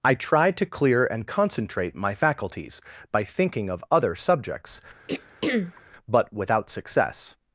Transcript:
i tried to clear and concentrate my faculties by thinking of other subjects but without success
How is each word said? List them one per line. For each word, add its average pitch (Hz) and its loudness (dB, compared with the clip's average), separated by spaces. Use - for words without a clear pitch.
i 135 6
tried 170 2
to 202 0
clear 127 2
and 113 -4
concentrate 101 -2
my 98 -2
faculties - -2
by 107 0
thinking 120 -2
of 90 -6
other 120 2
subjects - -2
but 113 2
without 104 0
success - -2